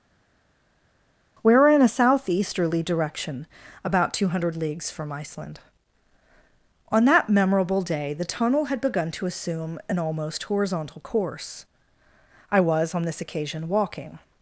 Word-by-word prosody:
We 225 +1 +8
were 280 +4 +8
in 295 -2 +7
a 250 - +8
southeasterly 200 -9 +1
direction, 155 -4 -4 0.4
about 180 -3 +1
two 200 -3 +1
hundred 170 -2 -2
leagues 160 0 -4
from 150 -2 -9
Iceland. 145 - -11 1.3
On 220 +1 +4
that 295 -3 +6
memorable 195 -1 +3
day 150 -4 -4
the 175 +4 -5
tunnel 245 - 0
had 275 -3 -4
begun 175 -12 -1
to 185 - -6
assume 165 -2 -6
an 195 -5 -1
almost 155 -1 -4
horizontal 190 -7 -3
course. 215 0 -5 0.8
I 200 -1 +5
was 160 -1 +1
on 175 -1 -2
this 165 0 -5
occasion 160 0 -6
walking 205 0 -3
175 Hz, 135 wpm, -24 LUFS, 160-205 Hz, 1.3 s, We